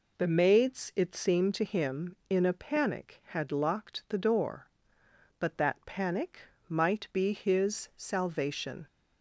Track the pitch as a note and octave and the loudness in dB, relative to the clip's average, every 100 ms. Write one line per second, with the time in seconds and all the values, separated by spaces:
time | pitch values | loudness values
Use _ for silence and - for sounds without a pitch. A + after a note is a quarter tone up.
0 | _ - F3 E3 F3+ G#3 C4 - - - | _ -4 2 4 6 6 4 -2 -6 -2
1 | F3+ - - F3 F#3+ - G#3+ F#3+ C#3+ C3+ | -2 0 0 2 2 0 -2 0 -2 -4
2 | F3 - _ F#3+ F3+ F3+ - D4+ C4+ C3+ | -8 -12 _ 2 2 0 -4 -2 0 -4
3 | - - - E3+ C#3+ C#3+ D3+ G#3 - - | -10 -20 -8 -6 -2 0 0 -2 -6 -14
4 | _ G#3 A3 A3+ C#3+ - - _ _ _ | _ -2 0 0 -2 -6 -18 _ _ _
5 | _ _ _ _ E3 - C#3+ - - - | _ _ _ _ -6 0 -2 -2 -12 -4
6 | F#3+ F3+ F4+ - - _ _ D#3+ E3 G#3 | -2 -2 -6 -10 -20 _ _ 0 0 0
7 | - F#3+ G3 G#3 G#3 F#3 G3 G#3+ - _ | -4 -2 -2 -2 0 0 0 -4 -12 _
8 | - F#3+ F#3 D#3+ C#3+ - C#3 B2 D3+ _ | -6 -2 -2 -2 -4 -4 -10 -10 -16 _
9 | _ _ | _ _